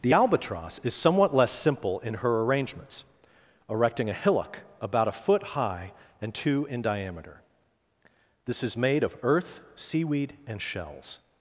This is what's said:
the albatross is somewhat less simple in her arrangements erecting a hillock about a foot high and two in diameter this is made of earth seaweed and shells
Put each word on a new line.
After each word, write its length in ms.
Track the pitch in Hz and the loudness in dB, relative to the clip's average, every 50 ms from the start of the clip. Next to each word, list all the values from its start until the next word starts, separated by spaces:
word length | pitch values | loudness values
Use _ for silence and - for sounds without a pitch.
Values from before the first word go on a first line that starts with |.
the 140 | - 120 | 4 6
albatross 680 | 151 190 247 240 170 131 - - 98 85 82 80 - - - | 6 6 6 4 2 0 0 -4 -8 -8 -8 -10 -12 -6 -6
is 100 | 120 - | -4 -4
somewhat 400 | - - 165 180 190 196 - 143 | 4 4 4 6 6 4 4 6
less 180 | 131 123 113 | 4 4 4
simple 480 | - - - 156 139 - - 98 92 107 | 2 0 0 0 0 2 -2 -4 -2 -2
in 140 | - 113 107 | -4 -6 -6
her 280 | 104 123 120 117 113 | -2 0 0 2 2
arrangements 640 | 113 120 135 139 135 120 - - - - - - - _ _ _ _ _ _ _ _ _ _ _ _ - | 2 2 2 0 0 -4 -8 -14 -14 -14 -14 -16 -16 _ _ _ _ _ _ _ _ _ _ _ _ -6
erecting 400 | 110 110 120 117 - - 117 107 | 0 2 2 2 2 0 -2 -2
a 60 | 95 | -4
hillock 460 | - - 202 185 110 - - - - - - - _ | 0 2 2 2 2 0 -4 -12 -16 -18 -20 -12 _
about 280 | 117 98 110 117 110 107 | -6 -2 0 2 2 2
a 40 | |
foot 300 | - - - - 202 196 | -2 -2 2 2 2 2
high 500 | - - - 147 127 104 92 87 90 95 - - - _ _ _ | 2 -4 -4 -2 -2 -2 -2 -6 -8 -12 -14 -20 -20 _ _ _
and 120 | 107 110 107 | -8 -6 -6
two 340 | - - 147 139 139 147 | -2 0 0 0 0 0
in 160 | - 127 120 113 | -2 -4 -2 0
diameter 580 | 117 104 101 98 95 87 80 80 - 73 - _ _ _ _ _ _ _ _ _ _ _ _ _ - _ _ _ _ _ _ _ | 0 0 0 -4 -6 -8 -10 -14 -18 -20 -20 _ _ _ _ _ _ _ _ _ _ _ _ _ -20 _ _ _ _ _ _ _
this 180 | - 120 - - | -6 -4 -2 -2
is 140 | 113 - | -4 0
made 260 | 117 123 131 139 151 120 | 0 2 2 4 2 2
of 140 | 95 - - - | 0 -2 -2 2
earth 380 | 120 147 175 175 - - - - - - | 2 2 2 0 -4 -16 -20 -20 -20 -16
seaweed 600 | - - - - 160 165 156 147 143 143 - - - - | -14 -10 -4 -2 -2 0 0 -2 -2 -2 -6 -10 -18 -12
and 140 | - 110 101 | -10 -10 -8
shells 580 | - - - 98 85 78 73 69 - - - - _ _ _ _ | -8 -8 -8 -8 -8 -10 -14 -16 -14 -16 -16 -16 _ _ _ _